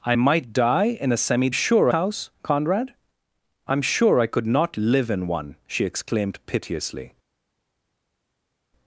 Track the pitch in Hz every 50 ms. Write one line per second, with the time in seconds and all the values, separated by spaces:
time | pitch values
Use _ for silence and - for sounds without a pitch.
0 | - 123 120 120 123 139 156 170 131 120 104 127 120 117 131 165 202 233 233 -
1 | 139 127 120 113 - - 127 120 127 131 127 - - - 233 214 160 123 120 160
2 | 175 208 208 - - - _ _ - - 147 143 151 156 185 214 262 262 - _
3 | _ _ _ _ _ _ _ _ _ _ _ _ _ - 135 143 131 - - -
4 | 233 220 165 123 117 113 - 123 113 110 117 139 165 - - 110 107 113 127 135
5 | 123 110 104 92 90 85 85 80 73 76 80 _ _ _ - - 107 92 - -
6 | - - - 110 101 98 - - _ - - 113 - - 87 78 - - - 67
7 | 64 64 _ _ _ _ _ _ _ _ _ _ _ _ _ _ _ _ _ _
8 | _ _ _ _ _ _ _ _ _ _ _ _ _ _ _ _ _